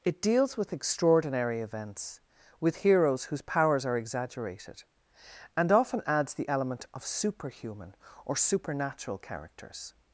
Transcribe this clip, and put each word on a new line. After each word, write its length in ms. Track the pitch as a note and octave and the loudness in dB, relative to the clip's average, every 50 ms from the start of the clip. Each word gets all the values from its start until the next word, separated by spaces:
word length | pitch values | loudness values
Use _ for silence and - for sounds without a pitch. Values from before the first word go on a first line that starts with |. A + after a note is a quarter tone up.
| _ | _
It 180 | F#3 D#3+ _ | -2 -4 _
deals 360 | - G#3 A3+ B3+ C#4 C4 - | 0 2 4 4 4 2 0
with 160 | A3+ G3+ - F#3 | -4 -4 -4 -4
extraordinary 880 | C#3+ - - - - F3 E3 E3 D#3+ D#3 D3 C3 B2+ B2 A#2+ A#2 A2+ | -6 -4 -6 -2 4 6 6 6 6 4 2 0 0 0 0 0 -2
events, 600 | A2+ G#2+ - A2 G#2+ G#2 G2+ - - - - - _ _ _ _ - - - _ | -4 -6 -6 -8 -8 -8 -10 -12 -12 -12 -14 -16 _ _ _ _ -20 -20 -10 _
with 180 | D#3+ E3 D#3+ | 0 0 0
heroes 480 | - - G3 G3 F#3 E3 C#3+ C3 C3 - | 2 4 6 6 8 6 4 4 0 -2
whose 160 | - D3+ C3+ | -6 -6 -6
powers 440 | - - - F3 D#3 D#3 D3 C3+ B2 | -6 -2 2 2 4 4 4 2 2
are 120 | C3 B2 | 0 -2
exaggerated, 840 | A#2+ A2+ A2 - B2+ B2+ B2 - B2+ A#2 G2 F2+ G2+ - - - - - _ _ _ _ _ _ - - - - - - - _ | -2 -2 -4 -6 -6 -6 -6 -6 -8 -6 -6 -8 -10 -14 -16 -16 -18 -20 _ _ _ _ _ _ -20 -20 -20 -20 -20 -20 -6 _
and 160 | D#3+ E3+ E3+ | -2 2 6
often 300 | G3+ A3 B3+ - - A3+ - | 6 4 4 2 -4 -4 -2
adds 260 | - D3+ D3+ D3 - - | 0 0 0 0 -2 -4
the 160 | - - | -6 -2
element 380 | - C#3+ C3+ C3+ B2+ B2+ A#2+ - _ - | -2 0 0 0 -2 -4 -8 -10 _ -14
of 120 | C3 - | -12 -10
superhuman 880 | - - - - G#3 G3 _ - C3+ - - - A2+ G#2 G#2+ F2 F2+ - _ - - - - - | -8 -6 -2 -2 -2 -2 _ -12 -12 -10 -10 -10 -10 -10 -10 -12 -16 -16 _ -20 -20 -20 -14 -6
or 100 | - C#3 | -4 -2
supernatural 800 | - - - G3 F#3+ - - D3 C#3 C#3+ C#3 - - - - G2+ | -2 0 0 0 -2 -2 -4 -4 -2 -4 -4 -6 -8 -8 -8 -8
characters. 760 | F#2+ - - F#2+ D2+ D2+ E2+ _ - - - - - - - _ _ _ _ | -8 -8 -10 -10 -10 -10 -12 _ -18 -18 -16 -14 -14 -16 -16 _ _ _ _